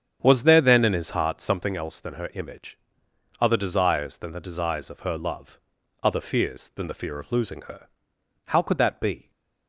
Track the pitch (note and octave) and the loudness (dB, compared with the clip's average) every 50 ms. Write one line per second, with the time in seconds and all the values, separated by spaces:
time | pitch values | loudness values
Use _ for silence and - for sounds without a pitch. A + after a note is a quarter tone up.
0 | _ _ _ _ - C3 C3+ A#2+ A#2+ D#3 D#3+ D#3+ C#3 B2+ B2 A#2+ A#2 G#2+ G2 F2 | _ _ _ _ 4 4 4 6 6 6 6 8 8 6 6 6 6 2 2 0
1 | E2 - - F2+ D#2+ D#2+ D#2+ - - - G#2 F#2 - G2+ G2 E2+ D#2+ D#2+ - - | -2 -2 -2 0 0 0 -2 -4 -2 -2 -2 -2 -2 -4 -4 -4 -6 -6 -8 -10
2 | _ E2+ D#2 E2+ F2 E2+ - G2 E2+ C#2+ B1 - - - - _ _ _ _ _ | _ -10 -8 -8 -10 -8 -6 -8 -8 -8 -12 -16 -18 -20 -20 _ _ _ _ _
3 | _ _ _ _ _ _ _ _ A#2+ A2+ A2+ G#2 G2 F#2 F2 G2 F#2 F2+ E2 D2+ | _ _ _ _ _ _ _ _ 2 2 2 2 0 0 2 2 4 4 2 0
4 | D2 C#2+ - - - E2+ E2 F2 D#2+ F2+ E2+ E2+ E2+ E2 D#2+ D#2 D2+ - E2+ _ | -2 -6 -8 -10 -10 -10 -10 -10 -10 -8 -6 -4 -2 -2 -2 -4 -6 -12 -16 _
5 | - F2+ E2 D#2+ D#2+ F2 - - - - - _ _ _ _ _ _ _ _ _ | -6 -6 -6 -4 -4 -6 -6 -6 -12 -20 -20 _ _ _ _ _ _ _ _ _
6 | - A2+ - - - - - B2 G2 D2 B1+ B1+ - - _ - F2+ E2 E2 - | -2 0 0 0 -6 -2 -2 -2 -2 -2 -4 -12 -18 -16 _ -8 -8 -8 -8 -8
7 | F#2 D#2+ D2 D2 C#2+ - A#2+ B2 A2+ - - D2 - - G2 F#2+ - _ _ _ | -8 -8 -8 -8 -6 -2 -2 -2 -2 -2 -8 -14 -14 -16 -18 -18 -20 _ _ _
8 | _ _ _ _ _ _ _ _ _ - - E3 F3 - F3 C3+ B2 G#2+ - _ | _ _ _ _ _ _ _ _ _ 0 0 0 0 0 0 2 2 0 0 _
9 | - G#2 F2 - _ _ _ _ _ _ _ _ _ | -4 -4 -4 -6 _ _ _ _ _ _ _ _ _